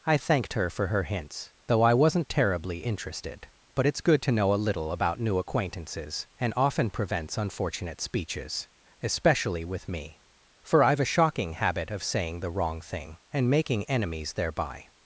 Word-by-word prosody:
I 155 -1 +5
thanked 145 -4 +1
her - - 0
for - - -1
her - - +1
hints, 90 -8 -7
though 115 -1 +5
I 115 0 +8
wasn't 155 +4 +4
terribly 90 -2 0
interested. 105 -4 -6 0.3
But 130 -1 +2
it's 145 - +2
good 155 -5 +5
to 135 - +2
know 105 -4 +3
a 100 +1 +2
little 80 -7 -1
about 85 0 0
new 110 -5 0
acquaintances, 90 - -4
and 120 -3 0
often 130 -3 +3
prevents 95 -5 -3
unfortunate 105 -3 -4
speeches. - - -4 0.4
Especially 85 -1 +2
with 90 +2 -7
me. 80 -4 -9 0.4
For - - +6
I've 145 +1 +5
a 140 - +3
shocking 155 - +2
habit - - -1
of - - -5
saying 85 +1 -2
the 85 -1 -5
wrong 80 -1 -2
thing 80 -1 -9
and 135 -5 +2
making 130 -7 +2
enemies 80 - -2
thereby. - - -4
105 Hz, 170 wpm, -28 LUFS, 85-130 Hz, 0.4 s, I